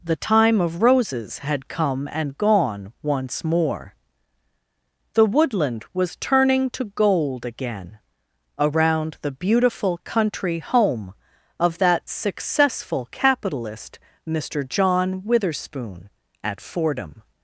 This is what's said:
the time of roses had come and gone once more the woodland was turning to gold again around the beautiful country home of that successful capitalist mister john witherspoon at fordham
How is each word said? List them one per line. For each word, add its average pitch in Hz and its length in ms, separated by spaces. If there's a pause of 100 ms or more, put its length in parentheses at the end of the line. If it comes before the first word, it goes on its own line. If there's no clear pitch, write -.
the 165 120
time 220 440
of 170 220
roses 226 580
had 139 280
come 139 440
and 147 240
gone 127 560 (120)
once 135 400
more 156 500 (1200)
the 226 120
woodland 202 680
was 180 220
turning 262 560
to - 140
gold 170 600
again 107 540 (580)
around 156 640
the 147 80
beautiful 202 760
country 196 540
home 143 560 (460)
of 170 180
that 180 320
successful - 1040
capitalist 131 880 (260)
mister 151 380
john 185 640
witherspoon 135 800 (340)
at 101 200
fordham 123 600 (220)